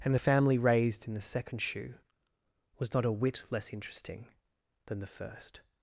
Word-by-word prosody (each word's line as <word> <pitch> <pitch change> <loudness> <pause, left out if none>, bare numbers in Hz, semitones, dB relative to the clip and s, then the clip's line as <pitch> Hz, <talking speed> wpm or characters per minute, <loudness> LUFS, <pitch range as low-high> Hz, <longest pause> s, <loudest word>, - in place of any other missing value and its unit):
And 135 0 +3
the - - +6
family 140 0 +5
raised 115 -2 +3
in 110 - -6
the 105 - -6
second 120 +3 -3
shoe - - -3 0.8
was 120 -5 -5
not 125 -1 +2
a 120 - +3
whit 130 +4 -1
less 110 -3 -3
interesting 105 -1 -9 0.6
than 110 - -7
the 100 - -9
first. - - -13
120 Hz, 175 wpm, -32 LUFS, 110-130 Hz, 0.8 s, the